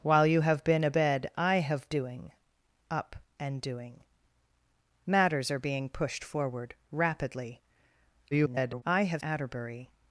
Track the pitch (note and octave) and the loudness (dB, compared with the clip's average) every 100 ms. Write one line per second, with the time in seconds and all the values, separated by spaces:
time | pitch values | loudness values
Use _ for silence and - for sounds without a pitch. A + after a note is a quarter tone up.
0 | D3+ D3+ D#3 E3 D#3+ D3+ - D#3+ D3+ D#3 | 6 6 6 4 4 2 4 2 4 2
1 | D3+ C#3 - - F3 F#3+ C#3+ D3 - D3+ | 2 0 -4 -2 0 0 0 -4 -2 -4
2 | B2+ B2 - _ _ _ _ _ _ D#3+ | -4 -10 -16 _ _ _ _ _ _ -6
3 | - - _ - C#3 C3+ C3+ B2 A#2+ A#2+ | -6 -14 _ -10 -6 -6 -6 -8 -12 -18
4 | _ _ _ _ _ _ _ _ _ _ | _ _ _ _ _ _ _ _ _ _
5 | - G3 F#3 D3+ C3 C#3 C#3+ C3+ C3+ - | 2 4 4 2 -2 -2 -2 -4 -4 -2
6 | C#3+ - - D3+ C3+ B2 A#2+ - _ D3 | -4 -4 -6 -4 -4 -4 -10 -16 _ -2
7 | E3 D#3 C3+ C3 A#2+ A#2 _ _ _ _ | -2 0 -6 -6 -10 -14 _ _ _ _
8 | _ _ _ D3 D3 B2 B2+ B2 E3+ F#3 | _ _ _ 0 2 0 -2 -4 0 0
9 | G3 D#3+ D#3 D3+ C3+ B2+ A#2 A#2+ B2+ _ | 2 -2 -4 -4 -4 -8 -10 -12 -16 _
10 | _ | _